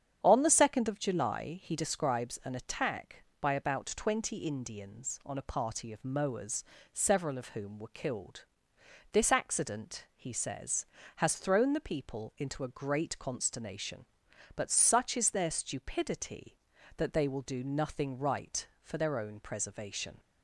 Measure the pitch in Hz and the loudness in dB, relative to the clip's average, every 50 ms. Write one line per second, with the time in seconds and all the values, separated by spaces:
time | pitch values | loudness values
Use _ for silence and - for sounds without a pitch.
0 | _ _ _ _ - 170 208 247 285 320 - - 302 277 - 269 226 220 202 - | _ _ _ _ 8 8 8 10 8 6 8 8 8 6 6 2 0 0 -2 -2
1 | - 208 185 170 131 107 107 110 110 127 160 185 - - 165 151 160 - - - | -2 0 2 2 2 2 0 -2 -6 -8 -10 -10 -6 -6 -2 -2 -2 -4 -2 0
2 | 160 139 123 117 120 123 - - - 131 127 123 - - - - 269 220 127 - | 2 2 2 2 0 -4 -8 -10 -8 -6 -8 -6 -6 -8 -2 -2 0 0 0 -4
3 | - _ - - - _ _ _ - 143 139 139 - 147 135 127 - - - - | -10 _ -20 -20 -20 _ _ _ 0 2 2 2 0 0 -2 0 -2 -6 -10 -2
4 | - 220 214 220 214 - 226 185 - 160 147 131 120 117 110 101 98 98 101 113 | 0 0 0 2 -2 -4 -6 -4 -4 -2 -2 -2 -4 -6 -8 -10 -10 -12 -14 -10
5 | 127 - - - - - 139 135 - - - 147 120 113 110 - - 113 107 - | -8 -8 -8 -8 -8 -6 -6 -6 -6 -4 -2 -2 -2 -2 -4 -6 -8 -10 -12 -8
6 | - 127 131 143 147 139 120 107 98 - - - - - - - - _ _ - | -6 -4 -2 0 0 0 -2 -4 -6 -6 -6 -6 -6 -10 -20 -20 -20 _ _ 0
7 | - - 202 190 180 151 135 127 120 - - 113 101 101 104 104 107 - _ - | 4 4 4 4 2 -2 -4 -4 -8 -8 -8 -8 -8 -8 -10 -12 -12 -14 _ -4
8 | - 156 123 101 90 - - - - _ _ _ _ _ _ _ - - - - | -4 -2 -2 -2 -6 -10 -16 -20 -20 _ _ _ _ _ _ _ -20 -20 -20 -20
9 | - - - 208 226 - 269 262 - - - - 147 - 104 107 110 - - - | -20 2 2 4 6 6 4 4 2 -2 -2 -2 -2 -2 -4 -6 -8 -10 -12 -14
10 | - _ _ _ - 127 113 - - 123 104 - - - - - - _ _ - | -14 _ _ _ -10 -8 -6 -4 -4 -4 -6 -8 -6 -4 -4 -4 -4 _ _ -20
11 | - - - - 165 156 - - - 190 190 208 247 277 285 311 - - 170 139 | -20 -20 -2 2 2 2 2 0 2 4 4 6 6 4 2 -2 -2 -4 -6 -6
12 | - - - 110 110 - _ - 147 135 - - 139 123 - - 139 139 143 147 | -4 -6 -8 -8 -8 -8 _ -6 -6 -6 -4 -6 -6 -6 -6 -8 -2 0 0 0
13 | 170 - - - - 135 123 110 - - - 123 117 101 95 101 - - - - | 0 -2 -4 -6 -6 -6 -4 -2 -2 -4 -2 -4 -8 -8 -8 -8 -8 -8 -10 -12
14 | - _ _ _ _ _ - - - - - - - - - - - - - 240 | -16 _ _ _ _ _ -20 -20 -20 -12 -6 -4 -2 2 4 6 6 8 6 4
15 | 254 - - 240 220 - - 196 180 160 - - - - - 131 _ - - 339 | 4 2 -2 2 2 2 2 2 0 0 0 -2 -4 -4 -6 -6 _ -4 -4 -4
16 | 339 - 175 - - - - - - - _ _ _ _ _ _ - - - - | -2 -2 -4 -6 -6 -10 -10 -12 -14 -18 _ _ _ _ _ _ -20 -20 -2 -2
17 | 160 - - 160 147 139 131 139 127 - 139 127 127 139 139 147 156 - - - | -2 2 4 2 2 2 0 -4 -4 -4 -4 -4 -2 -2 0 0 0 -2 0 -4
18 | 147 139 127 123 143 143 123 101 - - - - - - _ _ _ - - 151 | -2 -2 -2 0 0 0 0 0 -4 -6 -6 -6 -6 -6 _ _ _ -8 -2 0
19 | 160 156 147 117 107 107 107 104 - - 117 104 - 107 - - 107 101 - - | 0 0 0 0 -2 -4 -8 -12 -8 -8 -4 -4 -4 -6 -6 -10 -10 -8 -6 -6
20 | - 82 - - _ _ _ _ | -8 -8 -10 -16 _ _ _ _